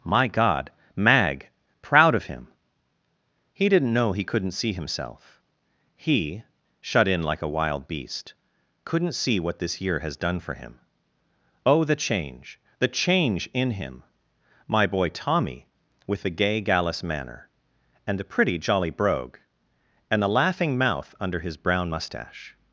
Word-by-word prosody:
My - - +3
God, - - +1 0.2
Mag! - - +4 0.3
Proud - - +8
of - - -2
him. - - -12 1.1
He 200 0 +2
didn't 155 - +4
know 120 -4 +2
he 100 +1 -3
couldn't 95 -4 -3
see 110 +2 -1
himself. 85 -6 -8 0.6
He, 85 +8 -1 0.4
shut 110 -3 +3
in 95 -3 +1
like 75 -1 -3
a 75 - -4
wild 75 -3 -2
beast, 70 -7 -8 0.5
couldn't 170 0 -2
see 120 -4 +1
what 85 0 -5
this 85 -1 -4
year 95 -4 -1
has 75 -4 -7
done 90 +3 -2
for - - -8
him. - - -17 0.9
Oh, 155 +4 +6
the 155 0 +2
change 75 - -4 0.2
the - - +3
change 155 - +2
in 130 0 +1
him! 65 - -9 0.6
My - - +4
boy 95 -3 0
Tommy, 60 -4 -2 0.4
with 100 0 -4
the 95 - -1
gay, 105 +5 +1
gallus 90 -4 +1
manner, 70 -8 -7 0.6
and - - -3
the - - -5
pretty, 85 - +1
jolly 90 0 0
brogue, 65 -4 -2 0.7
and 110 -1 +2
the 100 - +2
laughing 175 - +2
mouth 130 -2 0
under 90 -3 -4
his 85 -2 -8
brown 90 +1 0
mustache. 80 0 -9
90 Hz, 150 wpm, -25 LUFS, 80-115 Hz, 1.1 s, Proud